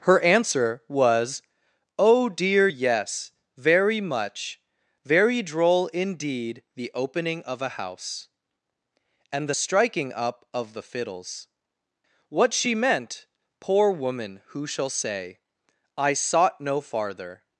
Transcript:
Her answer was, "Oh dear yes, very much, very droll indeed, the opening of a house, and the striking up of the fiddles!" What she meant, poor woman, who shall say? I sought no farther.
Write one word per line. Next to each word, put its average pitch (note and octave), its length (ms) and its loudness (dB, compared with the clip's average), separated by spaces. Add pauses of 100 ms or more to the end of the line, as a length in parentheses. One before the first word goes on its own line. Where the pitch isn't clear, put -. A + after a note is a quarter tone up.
Her F3+ 200 6
answer D3+ 640 2
was, B2 560 2 (560)
"Oh A#3 280 6
dear G3 400 2
yes, B2 680 -2 (240)
very F#3+ 420 2
much, B2+ 640 -6 (420)
very G#3 380 2
droll F3 460 2
indeed, C#3+ 760 -6 (120)
the B2 180 -8
opening E3 500 -4
of B2 180 -8
a C3 80 -4
house, - 600 -10 (1000)
and C#3+ 180 -6
the D3 60 -2
striking F#3 600 0
up A#2+ 400 -6
of A2+ 200 -8
the A2 100 -12
fiddles!" G2+ 640 -10 (800)
What A3 240 2
she A#3+ 220 0
meant, G#3+ 520 -2 (340)
poor G3+ 300 2
woman, B2+ 580 -6
who D3 180 -8
shall C3+ 240 -6
say? F#2+ 480 -6 (580)
I C#3+ 160 0
sought E3+ 480 2
no C#3+ 220 -2
farther. G2 640 -8 (140)